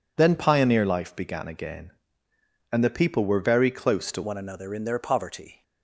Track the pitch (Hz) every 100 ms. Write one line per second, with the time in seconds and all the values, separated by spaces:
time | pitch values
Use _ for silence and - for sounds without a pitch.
0 | _ - 165 170 - 147 127 113 101 90
1 | 87 - 92 87 82 80 78 78 80 _
2 | _ _ _ _ _ _ _ 117 117 -
3 | 170 - 101 101 107 120 127 127 135 98
4 | - - 104 101 98 92 95 104 110 120
5 | - 127 90 - 80 - _ _